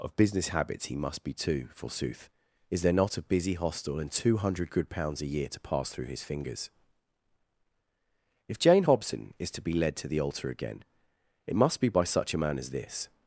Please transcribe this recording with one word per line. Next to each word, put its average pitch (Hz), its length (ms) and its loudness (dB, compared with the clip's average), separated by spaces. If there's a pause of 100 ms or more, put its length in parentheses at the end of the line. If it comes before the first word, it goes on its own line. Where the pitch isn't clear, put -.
Of - 160 -6
business 98 320 4
habits - 380 -2
he 64 100 -6
must 71 280 -4
be, 69 100 -6
too, 67 400 -2
forsooth, - 560 -8 (400)
is 90 120 -2
there 87 120 4
not 95 240 2
a 87 40 -6
busy 92 320 0
hostel 80 460 -4
and 76 100 -6
two 117 280 2
hundred 90 320 -2
good 82 180 0
pounds 76 320 -4
a 76 60 -4
year 71 240 -4
to - 100 -12
pass - 300 -2
through 64 160 -8
his 64 180 -10
fingers? 65 460 -8 (1800)
If 110 100 -6
Jane 180 260 8
Hobson 117 580 2
is 87 100 -4
to - 100 -8
be 82 120 -2
led 82 240 2
to - 120 -8
the 76 120 0
altar 69 300 -2
again 58 340 -8 (640)
it - 80 -2
must 127 240 4
be 127 80 4
by 90 160 4
such - 280 0
a 87 60 0
man 76 200 0
as 64 120 -8
this. - 380 -8 (180)